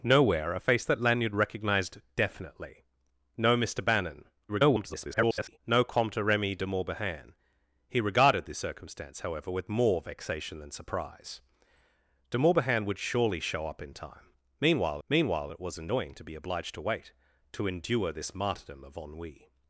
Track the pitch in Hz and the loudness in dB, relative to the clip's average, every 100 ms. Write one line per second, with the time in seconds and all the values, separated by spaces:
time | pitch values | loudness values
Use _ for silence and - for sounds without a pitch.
0 | 117 139 123 82 80 90 - 120 - 123 | 6 6 6 4 0 -2 2 0 2 0
1 | 120 120 113 101 104 107 104 98 92 - | 2 2 0 2 0 0 0 2 0 -8
2 | _ - 104 - 82 - 76 - _ _ | _ 0 0 -2 -12 -10 -14 -14 _ _
3 | _ _ _ - 113 120 117 - 107 107 | _ _ _ 0 4 4 2 0 2 2
4 | 87 73 - _ - 104 147 107 - - | 0 -8 -20 _ -6 4 4 4 -2 -10
5 | - - 113 - - - - 117 123 - | -4 2 2 0 -6 -12 2 2 4 2
6 | 113 110 104 107 101 95 95 95 90 85 | 0 0 2 2 2 0 0 0 -2 -4
7 | 104 78 - _ _ _ _ _ _ 123 | -4 -6 -14 _ _ _ _ _ _ -2
8 | 104 104 139 101 82 78 92 73 - - | 2 4 6 4 -4 -8 -6 -8 -14 -12
9 | 73 - 92 78 92 92 90 107 120 87 | -12 -8 -6 -6 -4 -4 -2 2 4 2
10 | - - - 78 - 80 76 - - 92 | -2 -10 -6 -6 -6 -10 -12 -14 -6 -6
11 | 76 - - - _ _ _ _ _ _ | -6 -12 -16 -18 _ _ _ _ _ _
12 | _ _ _ 143 156 170 131 117 101 98 | _ _ _ 4 4 4 2 0 0 -4
13 | - 120 113 87 - 80 78 - 73 69 | 0 2 2 0 -4 -4 -4 -8 -12 -12
14 | 73 - - _ _ _ 151 151 82 73 | -14 -14 -20 _ _ _ 2 4 2 -2
15 | - 151 135 80 73 - 90 - 82 120 | 0 0 2 0 -4 -6 -8 -6 -4 -2
16 | 76 69 73 78 87 87 - - 82 101 | -4 -10 -12 -10 -4 -4 -4 -6 -4 -4
17 | - _ _ _ _ - 101 90 82 120 | -6 _ _ _ _ -4 -2 -2 -2 0
18 | 87 78 76 90 101 87 - 71 67 80 | 0 -4 -8 -4 -2 -4 -8 -16 -14 -12
19 | 76 78 82 67 - _ | -12 -10 -12 -12 -20 _